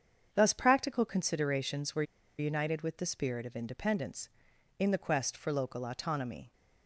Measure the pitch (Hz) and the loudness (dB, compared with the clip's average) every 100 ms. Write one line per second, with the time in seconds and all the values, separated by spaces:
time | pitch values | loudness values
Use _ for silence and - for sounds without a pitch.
0 | _ _ _ - 214 - 254 269 - - | _ _ _ 4 4 6 4 4 2 -2
1 | 220 190 - 156 143 139 131 143 143 156 | 0 0 0 0 0 0 -2 -4 -4 -2
2 | 151 _ _ - 147 151 156 160 160 - | -4 _ _ -4 -2 0 0 -2 -4 -4
3 | 180 - 131 120 120 120 117 131 214 208 | -6 -2 -2 -2 -6 -6 -6 -4 0 0
4 | 120 - - _ - _ _ - 196 190 | -2 -8 -14 _ -20 _ _ 0 2 2
5 | - 147 - - - 143 131 123 123 127 | 2 0 0 -4 -2 0 -2 -4 -6 -4
6 | 170 147 123 78 127 _ _ _ | -2 -2 -2 -6 -12 _ _ _